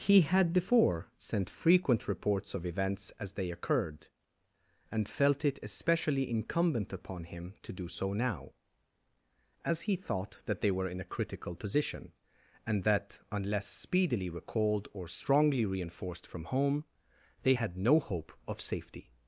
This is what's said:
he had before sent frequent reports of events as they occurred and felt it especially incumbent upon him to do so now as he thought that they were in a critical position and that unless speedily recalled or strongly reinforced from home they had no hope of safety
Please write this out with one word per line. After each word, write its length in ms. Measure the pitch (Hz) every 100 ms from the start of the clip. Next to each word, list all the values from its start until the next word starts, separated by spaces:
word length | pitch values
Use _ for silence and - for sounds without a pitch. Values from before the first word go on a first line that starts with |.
| -
he 140 | 202
had 300 | 147 185 175
before 600 | 175 - 240 127 82 - _
sent 280 | - 107 92
frequent 600 | - 160 180 185 117 -
reports 480 | 98 104 98 -
of 100 | 92
events 460 | 87 87 95 98 - -
as 140 | 101
they 180 | - 90
occurred 560 | 85 - 143 87 73 - _ _ _ _ _ _ _ _
and 160 | 110 104
felt 380 | - 143 143
it 140 | 147 -
especially 640 | - - - 165 - 135 135
incumbent 640 | 113 - 165 175 127 101
upon 340 | 95 - 92
him 280 | 85 87 90 -
to 100 | -
do 160 | 92 87
so 240 | - 98
now 420 | 101 123 82 - _ _ _ _ _ _ _ _ _ _ _
as 180 | 170 165
he 140 | -
thought 440 | 185 - 98 95 - -
that 140 | 101
they 100 | 104
were 180 | 92 92
in 100 | 92
a 120 | 92
critical 420 | - 110 95 -
position 600 | 87 101 139 147 76 - _ _ _ _ _
and 180 | - 104
that 360 | 98 104 - - _
unless 360 | 101 98 104 -
speedily 640 | - - 185 175 113 92
recalled 560 | 82 - 110 107 107 104
or 160 | 101 85
strongly 580 | - - 143 151 135
reinforced 600 | 104 95 85 - 92 85
from 200 | - 87
home 400 | 80 131 139 147 - _ _ _ _ _
they 100 | 131
had 260 | 123 110 90
no 220 | 104 156
hope 340 | - 90 - - -
of 140 | 104
safety 500 | - 90 - - - _